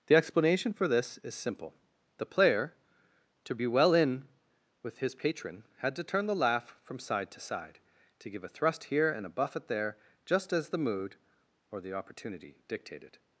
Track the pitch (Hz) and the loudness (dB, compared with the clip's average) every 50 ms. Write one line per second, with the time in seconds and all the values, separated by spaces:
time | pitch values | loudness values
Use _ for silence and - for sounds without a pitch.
0 | _ - 147 160 160 - - 170 156 160 175 185 - 226 202 - 190 160 120 120 | _ 6 6 6 6 4 2 4 4 4 2 2 0 -4 -2 0 0 2 2 2
1 | 123 - - - - 123 - - - 123 101 - - 78 _ _ _ _ _ _ | 2 -2 -14 -12 -12 -12 -10 -6 -6 -6 -6 -6 -10 -14 _ _ _ _ _ _
2 | _ _ _ - 117 - - - 196 165 110 101 127 165 _ _ _ _ _ _ | _ _ _ -8 -8 -2 4 4 6 6 6 2 0 -4 _ _ _ _ _ _
3 | _ _ _ _ _ _ _ _ _ - 131 110 123 120 117 131 151 180 170 170 | _ _ _ _ _ _ _ _ _ -8 -4 -2 0 2 4 4 6 6 6 6
4 | 160 135 127 131 - - _ _ _ _ _ _ _ _ _ _ - 120 - - | 4 4 2 -2 -6 -14 _ _ _ _ _ _ _ _ _ _ -12 -12 -6 -4
5 | 131 127 - - - 151 156 - - 87 85 98 - _ _ _ - 135 135 170 | -4 -4 -4 -2 -2 -2 -2 -2 -10 -12 -12 -12 -18 _ _ _ -6 -4 -4 -4
6 | 170 - - 196 208 214 208 185 139 117 117 120 - - - _ _ - 135 127 | -8 -2 -2 -2 0 0 0 2 2 2 2 0 -2 -8 -20 _ _ -14 -12 -12
7 | - - 107 101 98 - - - - - 110 90 82 80 - - _ _ _ _ | -4 -2 -2 -2 -2 -4 -10 -16 -8 -6 -6 -6 -6 -10 -18 -20 _ _ _ _
8 | _ _ _ _ - 110 98 101 87 90 - - 147 160 160 - - - 139 147 | _ _ _ _ -14 -10 -10 -10 -10 -10 -4 0 0 0 0 -2 -6 -2 0 0
9 | 156 160 151 110 101 87 - - 139 160 - 160 - - 120 107 107 107 107 _ | 2 0 -2 -4 -8 -8 -2 -2 -4 -2 -4 -10 -6 -4 -2 -2 -2 -4 -6 _
10 | _ _ _ _ _ - 170 190 190 - 180 165 151 - - 165 151 120 104 95 | _ _ _ _ _ 0 0 0 0 0 -2 -2 -2 -2 -2 -2 0 0 0 -2
11 | 95 98 - _ _ _ _ _ _ _ _ _ _ _ 107 101 87 95 95 98 | -4 -8 -10 _ _ _ _ _ _ _ _ _ _ _ -12 -10 -8 -6 -6 -8
12 | 92 - - - - 117 98 82 78 73 69 _ _ - 113 - _ - 76 73 | -8 -10 -16 -12 -10 -10 -10 -10 -14 -18 -20 _ _ -8 -8 -8 _ -12 -16 -14
13 | - - - _ _ _ _ _ | -16 -18 -20 _ _ _ _ _